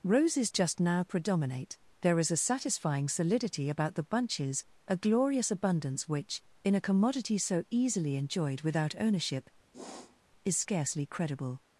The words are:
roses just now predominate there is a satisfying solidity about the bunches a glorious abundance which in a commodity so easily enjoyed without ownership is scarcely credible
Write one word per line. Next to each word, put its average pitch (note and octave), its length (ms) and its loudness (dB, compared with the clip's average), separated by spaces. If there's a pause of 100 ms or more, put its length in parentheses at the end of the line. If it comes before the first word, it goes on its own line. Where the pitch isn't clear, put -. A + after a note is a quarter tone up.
roses C4 480 2
just - 280 0
now F3 240 2
predominate D#3+ 720 -2 (240)
there E3+ 160 4
is E3 140 2
a E3 60 0
satisfying D#3 680 0
solidity E3+ 640 0
about D3+ 240 0
the - 80 -2
bunches D3+ 640 -2 (220)
a F#3+ 100 0
glorious A#3+ 540 2
abundance D#3+ 580 0
which - 320 -4 (220)
in G3 100 4
a G3 60 4
commodity G#3+ 580 2
so F3 320 0
easily A3 460 2
enjoyed C#3 460 -2
without D#3 340 0
ownership F#3+ 540 0 (960)
is F#3 120 0
scarcely D3+ 480 -2
credible C#3 560 -4 (180)